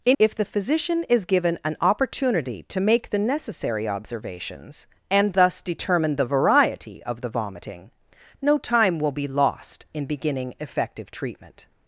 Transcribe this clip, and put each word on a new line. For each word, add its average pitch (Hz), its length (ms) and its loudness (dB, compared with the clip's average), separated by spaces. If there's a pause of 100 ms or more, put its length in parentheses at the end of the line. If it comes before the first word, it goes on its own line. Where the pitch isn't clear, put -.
In 262 140 4
if 214 160 4
the 208 100 -2
physician 311 640 0
is 233 160 4
given 175 400 2
an 156 160 -2
opportunity 180 840 0
to - 160 -4
make 220 300 2
the 208 80 0
necessary 175 720 -2
observations 98 960 -6 (240)
and 202 240 2
thus 180 260 4
determine 160 560 0
the 131 100 2
variety 139 760 0
of 117 180 -6
the 123 80 -6
vomiting, 101 640 -6 (500)
no 294 180 4
time 220 420 2
will 147 120 2
be 143 140 -4
lost 135 680 0
in 147 140 -4
beginning 139 540 -2
effective 120 500 -6
treatment. - 560 -10 (220)